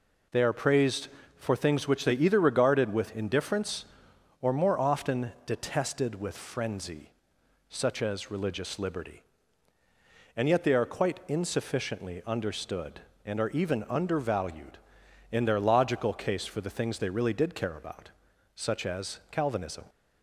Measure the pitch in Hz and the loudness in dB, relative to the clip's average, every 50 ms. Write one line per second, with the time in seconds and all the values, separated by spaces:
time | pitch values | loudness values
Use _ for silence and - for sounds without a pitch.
0 | _ _ _ _ _ _ - 123 123 117 113 - - 139 139 139 139 131 120 - | _ _ _ _ _ _ 2 4 4 4 2 2 2 4 6 6 6 4 2 -2
1 | - - - - - - - - - - 127 - - 147 147 135 - - 139 - | -8 -10 -16 -20 -20 -20 -20 -8 0 0 2 4 4 2 2 2 2 0 0 2
2 | - - 123 127 151 190 214 208 175 147 120 127 123 131 143 135 127 110 101 110 | 4 0 2 4 4 4 6 6 4 6 6 6 6 6 6 4 2 2 2 0
3 | 104 - - 110 110 101 107 143 - - 208 208 208 - - - - - - - | 0 0 -4 -6 -2 2 2 0 2 2 -2 -2 -2 -4 -6 -8 -10 -16 -20 -20
4 | - - _ _ _ _ _ _ - 127 131 143 170 196 180 127 131 143 143 139 | -20 -20 _ _ _ _ _ _ -2 0 2 2 2 2 2 2 2 2 0 0
5 | - - 131 123 123 117 - - - - 117 - - - - 147 131 - - - | 0 -2 -2 -2 -2 -6 -8 -12 -6 -6 -6 -6 -4 -2 -2 -2 -2 -2 -2 -2
6 | 135 120 110 95 101 95 - - - - - 127 117 113 104 98 85 87 82 76 | -2 -2 -2 -4 -6 -8 -8 -10 -14 -10 -6 -4 -4 -4 -4 -6 -8 -10 -12 -12
7 | 71 - _ _ _ _ _ _ _ _ _ _ _ _ - - - 123 - - | -14 -20 _ _ _ _ _ _ _ _ _ _ _ _ -8 -2 -2 -2 0 0
8 | 123 107 101 95 - - 104 98 101 98 87 - 92 - - - 98 92 82 92 | -2 -2 -2 -4 -6 -8 -6 -2 -2 -2 -2 -4 -8 -8 -6 -4 -4 -4 -4 -6
9 | 80 - 78 - _ _ _ _ _ _ _ _ _ _ _ _ _ _ _ _ | -10 -10 -16 -20 _ _ _ _ _ _ _ _ _ _ _ _ _ _ _ _
10 | _ _ _ - - _ _ 113 120 147 175 175 - 151 135 123 120 - - - | _ _ _ -20 -20 _ _ 0 2 2 2 4 4 4 4 4 4 0 -4 -6
11 | 185 185 - - - - 143 165 175 - - 135 - - - 131 - - 113 92 | -6 -6 -6 -6 -6 -4 -2 -2 -2 -2 -2 -4 -2 -2 -4 -4 -2 -4 -8 -8
12 | 95 90 87 90 - 113 113 120 107 104 95 - - - 101 90 80 71 - - | -8 -10 -10 -10 -6 -4 -4 -2 -2 -4 -4 -6 -6 -6 -6 -6 -6 -8 -14 -18
13 | - - _ _ _ 104 104 107 110 110 - 147 185 165 143 110 104 - 123 147 | -20 -20 _ _ _ -6 -2 -2 -2 0 0 -2 0 0 0 -2 -2 -2 -2 -2
14 | 180 170 170 151 127 117 107 98 95 90 80 78 71 67 - - _ _ - - | 0 0 -2 0 2 2 2 2 0 -2 -6 -10 -16 -18 -20 -20 _ _ -20 -20
15 | - - - - - - - 117 120 113 107 104 101 107 113 123 131 120 123 - | -20 -20 -20 -20 -12 -4 -2 0 2 2 2 4 4 6 6 6 4 4 0 -2
16 | - 107 98 - - 113 101 92 - - - 110 92 98 - - 117 113 110 - | -2 -4 -4 -2 -2 -2 -2 -2 -4 -6 -8 -6 -8 -6 -4 -4 -4 -4 -2 -2
17 | 107 92 90 113 120 117 107 - 156 175 - - - 90 80 76 - 82 - - | -4 -2 -2 0 0 0 2 0 -2 -2 0 -4 -4 -4 -4 -8 -12 -14 -14 -14
18 | - - _ _ _ _ _ _ _ _ _ - - - 110 - - 98 87 92 | -18 -20 _ _ _ _ _ _ _ _ _ -6 -4 -2 -2 -2 -2 -4 -4 -4
19 | 98 - - - - _ - 160 147 143 120 98 87 76 - - - - _ _ | -6 -8 -10 -12 -16 _ -4 -2 -2 0 -2 -4 -6 -6 -12 -14 -16 -20 _ _
20 | _ _ _ _ | _ _ _ _